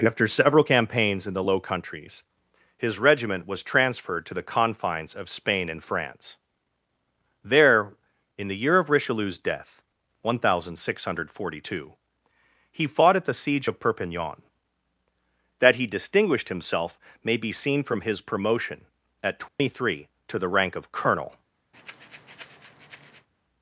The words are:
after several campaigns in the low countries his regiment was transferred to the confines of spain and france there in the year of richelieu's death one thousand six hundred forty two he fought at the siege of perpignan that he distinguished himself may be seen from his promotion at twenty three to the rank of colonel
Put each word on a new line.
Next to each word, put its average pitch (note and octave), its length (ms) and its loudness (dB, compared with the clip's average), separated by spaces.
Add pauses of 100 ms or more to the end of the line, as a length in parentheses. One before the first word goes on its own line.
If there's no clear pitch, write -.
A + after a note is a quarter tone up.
after A2+ 240 2
several C#3+ 360 4
campaigns A2 640 2
in G2 60 -6
the F#2+ 100 -2
low F#2+ 180 2
countries E2+ 600 -8 (540)
his G#2+ 240 -4
regiment A2 480 2
was F#2+ 160 -6
transferred A#2+ 640 0
to - 80 -10
the F2 80 -4
confines G2 720 -2
of F#2+ 120 -12
spain F#2+ 400 -2
and D#2+ 140 -10
france D#2 540 -8 (1080)
there A2+ 500 6 (440)
in G2+ 80 -6
the G2 100 -4
year C#3+ 220 2
of E3 100 2
richelieu's A2+ 520 0
death - 420 -6 (400)
one A#2+ 160 0
thousand F2 380 0
six - 280 -6
hundred E2 280 -6
forty D#2 320 -8
two D#2 300 -8 (760)
he D#3+ 160 -4
fought E3+ 300 6
at F3+ 100 -2
the B2+ 80 0
siege C#3+ 340 -2
of G#2+ 140 -2
perpignan F2 640 -4 (1160)
that B2+ 160 8
he B2+ 100 -2
distinguished C3 640 0
himself E2+ 500 -4 (240)
may A2+ 140 0
be G#2+ 160 -6
seen C#3+ 280 -2
from A2 200 -4
his G#2+ 180 -2
promotion A2 600 -2 (420)
at F#2+ 160 -4
twenty - 300 -4
three E2+ 380 -4 (200)
to G#2+ 100 -6
the F2+ 120 -2
rank F#2+ 260 0
of - 160 -10
colonel F2+ 440 0 (2250)